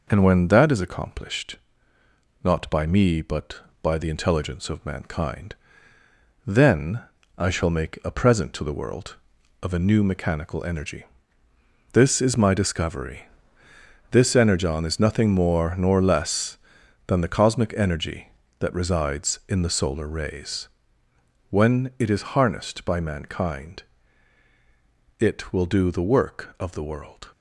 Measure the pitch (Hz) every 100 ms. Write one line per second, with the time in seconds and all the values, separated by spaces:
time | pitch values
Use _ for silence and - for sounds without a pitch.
0 | _ 104 95 90 87 107 151 117 90 -
1 | - - - - - - _ _ _ _
2 | _ _ _ _ 92 82 - 78 78 98
3 | 95 80 78 76 - - - _ 80 80
4 | 80 80 - 80 73 64 - 78 73 67
5 | - - 76 - 101 - _ _ _ _
6 | _ _ _ _ - 104 143 80 76 117
7 | - _ _ - 90 - 87 82 80 -
8 | 87 - 123 110 71 - 73 71 60 50
9 | - - _ _ _ _ 92 87 92 107
10 | 98 92 - 78 78 82 87 82 71 -
11 | - _ _ _ _ _ _ _ _ 113
12 | 135 - 127 120 101 95 95 - 82 80
13 | 62 62 - _ _ _ _ - - _
14 | _ 117 127 127 110 90 90 80 82 -
15 | 110 120 110 95 87 85 82 90 92 95
16 | 95 80 80 - - - _ _ _ _
17 | - 92 85 - 107 113 110 - 98 82
18 | - - - _ _ _ - 90 87 85
19 | 73 71 - - - 98 82 - 73 71
20 | 76 80 73 71 - - - _ _ _
21 | _ _ _ _ _ 95 113 123 131 _
22 | 107 101 - 143 123 - - - - 87
23 | 80 71 76 - 90 69 78 92 - _
24 | _ _ _ _ _ _ _ _ _ _
25 | _ _ 107 - - 95 90 98 90 90
26 | 90 127 76 - - _ 90 - 76 76
27 | 69 - - _